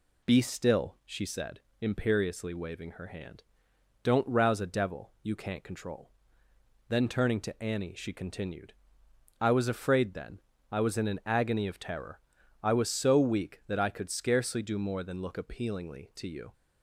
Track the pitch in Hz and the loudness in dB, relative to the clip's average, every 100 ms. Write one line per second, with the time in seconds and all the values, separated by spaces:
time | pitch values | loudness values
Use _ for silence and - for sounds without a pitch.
0 | _ _ - 123 127 - 120 104 - - | _ _ 4 4 4 0 4 4 0 -12
1 | - - 101 - 76 - _ _ 113 101 | -16 -8 -6 -4 -8 -10 _ _ -4 -2
2 | 113 104 92 - 87 87 82 82 85 - | 2 2 2 -2 -8 -6 -6 -8 -12 -12
3 | 87 85 - - _ _ _ _ _ _ | -14 -14 -14 -18 _ _ _ _ _ _
4 | 117 127 131 117 113 104 95 107 98 73 | 4 4 4 4 4 4 -2 0 -2 -4
5 | - _ 107 104 - 92 - 90 90 82 | -14 _ -6 -6 -6 -8 -10 -12 -10 -12
6 | - _ _ _ _ _ _ _ _ 117 | -16 _ _ _ _ _ _ _ _ 0
7 | 120 - 123 110 104 - 110 110 90 95 | 2 2 2 2 -4 -6 -4 -4 -4 -8
8 | - - 92 - 95 80 - _ _ _ | -10 -8 -8 -4 -6 -6 -14 _ _ _
9 | _ - _ _ 117 123 123 117 - 131 | _ -20 _ _ 4 4 2 -2 4 4
10 | 110 90 62 - _ _ _ 107 113 107 | 4 -4 -12 -16 _ _ _ 0 0 2
11 | 107 98 107 113 117 110 101 - - 82 | -2 -2 0 0 2 0 -2 -6 -8 -8
12 | 60 - _ _ _ _ 107 117 113 - | -10 -16 _ _ _ _ 2 2 2 2
13 | 131 139 131 110 85 - - 101 101 - | 6 6 6 2 0 -10 -4 0 0 -2
14 | 95 - - 123 120 120 104 104 101 95 | -8 -4 2 2 2 -4 -2 -2 -2 -4
15 | 90 92 92 - - - 117 98 85 69 | -4 -6 -6 -8 -10 -6 -4 -4 -8 -12
16 | - - 95 76 58 _ _ _ | -16 -12 -10 -10 -12 _ _ _